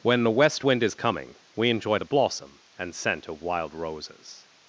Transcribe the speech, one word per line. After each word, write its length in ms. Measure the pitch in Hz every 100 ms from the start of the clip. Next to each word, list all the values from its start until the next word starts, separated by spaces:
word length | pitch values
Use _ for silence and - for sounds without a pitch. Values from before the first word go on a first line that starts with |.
When 200 | 113 120
the 80 | 117
west 340 | 110 147 -
wind 180 | 135 123
is 140 | 110 -
coming, 400 | 117 85 64 - _ -
we 140 | 120
enjoy 280 | 113 107
the 100 | 104
blossom 540 | - 143 110 - 69 71 _ -
and 160 | 90
scent 360 | 82 113 82 80
of 120 | 78
wild 320 | 85 87 80
roses." 760 | 80 82 78 - - - - _ _